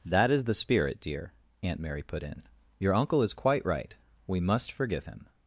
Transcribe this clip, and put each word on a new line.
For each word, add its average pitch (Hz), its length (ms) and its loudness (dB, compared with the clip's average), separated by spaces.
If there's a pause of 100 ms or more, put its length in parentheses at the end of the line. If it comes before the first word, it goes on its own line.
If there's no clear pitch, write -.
"That 101 260 4
is 139 140 2
the 113 100 2
spirit, 80 440 2
dear," - 320 -6 (300)
Aunt 87 180 -2
Mary 76 220 -4
put 76 220 -6
in. 73 180 -10 (360)
"Your 95 160 2
uncle 135 280 2
is 107 120 0
quite 135 320 0
right: 80 280 -4 (320)
we 92 140 -2
must 98 320 0
forgive 101 360 -4
him." - 200 -14 (200)